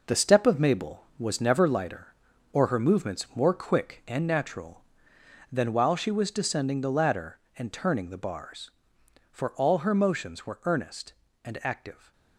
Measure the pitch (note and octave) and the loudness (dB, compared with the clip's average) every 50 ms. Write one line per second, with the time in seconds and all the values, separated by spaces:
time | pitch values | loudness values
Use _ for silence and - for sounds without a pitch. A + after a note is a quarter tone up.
0 | _ - A#2+ - - - G3 G3+ - B3+ F#3 C3+ D3+ D3 B2 F#2 D#2+ D2+ D2+ - | _ -2 -2 -2 6 6 6 6 6 4 2 4 2 2 2 2 -2 -10 -12 -16
1 | - _ _ - A#2 A2 G2 - A#2 A#2 C3 D#3 F#3 D#3+ B2+ G2+ F#2 E2+ - - | -20 _ _ -6 -6 -4 -4 0 2 2 4 4 4 2 2 -2 -4 -6 -10 -14
2 | - - _ _ _ _ _ _ _ _ - C#3+ C3 - B2+ A2+ A2+ D3 G#3 G3 | -16 -20 _ _ _ _ _ _ _ _ 2 2 2 2 2 0 2 2 2 2
3 | - G#2+ F#2 - - - - A#2 C3 F3 F3+ - - - F#3 C#3+ - - - - | 0 -4 -8 -8 -10 -10 -4 0 2 2 0 0 -2 0 0 0 0 -4 -16 -20
4 | _ - A#2+ C#3 E3 E3 E3 D3+ C3+ - - - E2 E2 F2 - _ _ _ _ | _ -8 -4 -4 -2 0 -2 -2 -2 -6 -10 -12 -12 -14 -18 -20 _ _ _ _
5 | _ _ _ _ - - - - - _ B2+ B2+ A#2+ A#2 G#2+ A#2 A#2+ D3 F3 E3+ | _ _ _ _ -20 -20 -20 -20 -18 _ -2 -2 0 2 2 2 4 4 2 0
6 | - G#3+ G#3 G#3 G#3 F#3+ - G#3 F#3+ - - D#3 C3+ C3+ C#3 C#3 C3 C3+ C3 D3+ | -2 -2 0 0 -2 -2 -2 -4 -4 -2 -2 -2 -2 0 -2 -2 -2 -2 0 2
7 | D#3+ D3+ A#2 F#2 D#2+ E2 - _ _ _ _ - B2 G#2+ - - - F#3+ D#3 A2 | 2 2 0 -2 -6 -10 -16 _ _ _ _ -10 -10 -8 -8 -4 -2 0 0 0
8 | F2+ F2 F#2+ F#2 - G2 F2 - - - - - - - _ _ _ _ _ _ | -4 -6 -10 -8 -6 -6 -6 -8 -12 -14 -16 -18 -18 -18 _ _ _ _ _ _
9 | _ _ _ _ _ _ _ - C3+ B2 - - C3 D3+ F3+ E3+ D3 G#3 G#3 G3 | _ _ _ _ _ _ _ -6 -6 -6 -2 0 2 2 2 2 2 0 2 4
10 | G3+ G3 E3+ - - F2 E2 - - - G#2 _ - E3+ E3+ C#3 G2 - - - | 4 2 2 -2 -6 -12 -14 -12 -12 -12 -12 _ -2 0 0 0 -2 -6 -14 -16
11 | - - _ _ _ _ _ _ _ A#2+ A2+ - - C3+ B2 - _ G2 - _ | -18 -18 _ _ _ _ _ _ _ -12 -10 -6 -4 -6 -6 -6 _ -16 -16 _
12 | _ _ _ _ _ _ _ | _ _ _ _ _ _ _